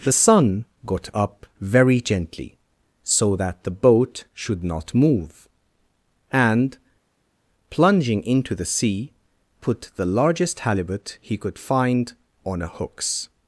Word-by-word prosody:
The 135 Hz, -, +2 dB
son 130 Hz, -, +6 dB, 0.2 s
got 95 Hz, +1 st, -5 dB
up 100 Hz, -1 st, -3 dB, 0.2 s
very 125 Hz, +5 st, +5 dB
gently 95 Hz, -8 st, -5 dB, 0.5 s
so 100 Hz, -, +3 dB
that 90 Hz, -1 st, -5 dB
the 95 Hz, -, -5 dB
boat 120 Hz, +6 st, +3 dB
should 105 Hz, -7 st, -5 dB
not 80 Hz, -3 st, -6 dB
move, 125 Hz, -, +1 dB, 0.8 s
and, 125 Hz, 0 st, +3 dB, 0.9 s
plunging 155 Hz, -, +3 dB
into 130 Hz, +2 st, 0 dB
the 90 Hz, -1 st, -7 dB
sea, 105 Hz, -, -1 dB, 0.5 s
put -, -, -4 dB
the 95 Hz, -, -3 dB
largest 165 Hz, -, +1 dB
halibut 95 Hz, -3 st, -4 dB
he -, -, -6 dB
could -, -, -8 dB
find 125 Hz, -2 st, 0 dB, 0.3 s
on 95 Hz, -2 st, -5 dB
a 80 Hz, -, -6 dB
hooks. -, -, -5 dB
110 Hz, 125 wpm, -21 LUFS, 95-130 Hz, 0.9 s, son